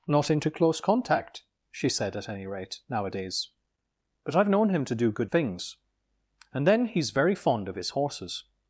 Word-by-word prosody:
"Not 145 Hz, +1 st, +3 dB
into 155 Hz, 0 st, +2 dB
close 160 Hz, 0 st, +2 dB
contact," 220 Hz, +6 st, +1 dB, 0.3 s
she -, -, -1 dB
said -, -, -1 dB
"at -, -, -7 dB
any 100 Hz, -3 st, -9 dB
rate, 95 Hz, -1 st, -9 dB
nowadays. 95 Hz, -1 st, -3 dB, 0.7 s
But 150 Hz, -, -5 dB
I've 200 Hz, +2 st, +5 dB
known 210 Hz, +2 st, +5 dB
him 170 Hz, -8 st, +1 dB
to 125 Hz, -, -3 dB
do 115 Hz, -1 st, +2 dB
good 105 Hz, -, -4 dB
things; 145 Hz, -, -1 dB, 0.8 s
and 130 Hz, +4 st, -1 dB
then 220 Hz, +5 st, +6 dB
he's 170 Hz, -, -1 dB
very 155 Hz, -, +3 dB
fond 115 Hz, -, 0 dB
of 95 Hz, -, -8 dB
his -, -, -3 dB
horses." 135 Hz, -11 st, -4 dB
145 Hz, 180 wpm, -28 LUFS, -, 0.8 s, then